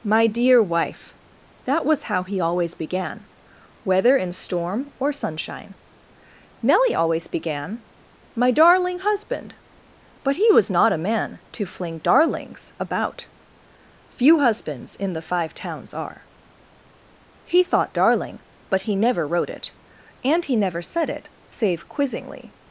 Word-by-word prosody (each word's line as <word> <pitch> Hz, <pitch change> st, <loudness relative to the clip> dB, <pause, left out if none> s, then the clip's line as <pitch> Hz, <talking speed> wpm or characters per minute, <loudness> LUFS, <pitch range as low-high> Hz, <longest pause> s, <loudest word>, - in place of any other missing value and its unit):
"My 220 Hz, +1 st, +4 dB
dear 240 Hz, +2 st, +5 dB
wife" 170 Hz, -4 st, -3 dB, 0.5 s
That 285 Hz, +6 st, 0 dB
was 305 Hz, -1 st, +2 dB
how 185 Hz, -5 st, -1 dB
he 190 Hz, +1 st, -4 dB
always 170 Hz, 0 st, 0 dB
began, 185 Hz, +4 st, -5 dB, 0.6 s
whether 190 Hz, +7 st, +4 dB
in 180 Hz, -7 st, -3 dB
storm 185 Hz, +10 st, -3 dB
or 275 Hz, +3 st, 0 dB
sunshine. 175 Hz, -, -4 dB, 0.8 s
Nellie -, -, +4 dB
always 165 Hz, 0 st, 0 dB
began, 165 Hz, +9 st, -5 dB, 0.5 s
"My 245 Hz, +1 st, +2 dB
darling 360 Hz, +6 st, +5 dB
husband," 420 Hz, +5 st, -3 dB, 0.7 s
but 275 Hz, +1 st, 0 dB
he 435 Hz, +3 st, +6 dB
was 205 Hz, -, +5 dB
not 175 Hz, -, +4 dB
a 160 Hz, +1 st, -2 dB
man 220 Hz, +2 st, -2 dB
to 205 Hz, -4 st, -3 dB
fling 170 Hz, -2 st, -7 dB
"darlings" 315 Hz, -, +1 dB
about. -, -, -3 dB, 0.8 s
Few 305 Hz, +6 st, +5 dB
husbands 215 Hz, -, -1 dB
in 195 Hz, -2 st, -4 dB
the 160 Hz, -, -5 dB
Five 165 Hz, 0 st, -3 dB
Towns -, -, -7 dB
are. -, -, -8 dB, 1.2 s
He 355 Hz, +1 st, +4 dB
thought 365 Hz, -, 0 dB
"darling," -, -, +1 dB, 0.3 s
but 190 Hz, 0 st, +1 dB
he 205 Hz, 0 st, -1 dB
never 200 Hz, -6 st, +1 dB
wrote 175 Hz, +3 st, -1 dB
it, -, -, -7 dB, 0.5 s
and 320 Hz, +7 st, +2 dB
he 265 Hz, -, 0 dB
never 185 Hz, -6 st, 0 dB
said 325 Hz, -, -1 dB
it, -, -, -9 dB, 0.2 s
save 180 Hz, -7 st, -1 dB
quizzingly. 280 Hz, -3 st, -4 dB
210 Hz, 135 wpm, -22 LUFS, 175-280 Hz, 1.2 s, he